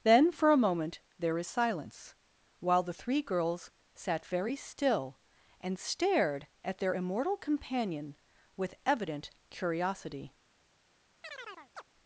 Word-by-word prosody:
Then 240 +10 +9
for 305 -2 +5
a 300 - +8
moment 175 - +2 0.2
there 165 -1 +1
is 170 +1 -3
silence, 230 - -2 0.4
while 180 +1 +4
the 175 -1 -6
three 255 - 0
girls 175 - -2 0.2
sat 165 -4 -3
very 185 +8 -1
still 220 - -1 0.4
and 185 +1 -4
stared 180 - +1 0.2
at 190 0 -5
their 185 -2 +1
immortal 205 - -1
companion 235 - -3 0.4
with 190 -1 -4
evident 195 - 0 0.2
curiosity. 170 -4 -3
185 Hz, 115 wpm, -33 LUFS, 170-245 Hz, 0.4 s, Then